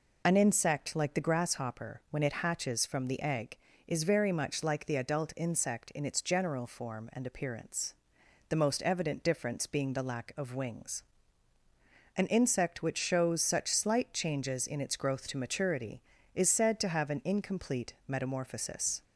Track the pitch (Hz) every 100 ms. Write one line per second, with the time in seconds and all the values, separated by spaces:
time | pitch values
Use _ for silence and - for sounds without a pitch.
0 | _ _ 180 190 208 - 175 151 - 160
1 | 147 - 156 160 175 - 131 - 113 110
2 | _ 151 143 - 175 170 - 117 - 139
3 | 127 131 151 127 110 - _ - - 165
4 | 160 208 208 170 135 - 156 151 - 143
5 | 123 151 156 - 170 165 143 117 - -
6 | 147 - - 180 185 135 123 - 117 110
7 | 113 - 123 - 139 113 - - - -
8 | _ _ - _ _ 160 147 - 151 185
9 | 156 - - 156 123 - - 147 135 131
10 | 131 120 - - 131 127 131 104 - -
11 | - _ _ _ _ _ _ _ _ -
12 | _ - 190 220 240 - 170 - 165 -
13 | - 180 170 165 - 175 - - 208 226
14 | 247 - 165 143 135 131 - 147 135 -
15 | 135 135 - 139 123 - 190 143 110 -
16 | _ - _ - 185 - 226 220 196 165
17 | 147 143 180 202 - 190 - 131 113 -
18 | - 131 127 131 131 123 - - - -
19 | _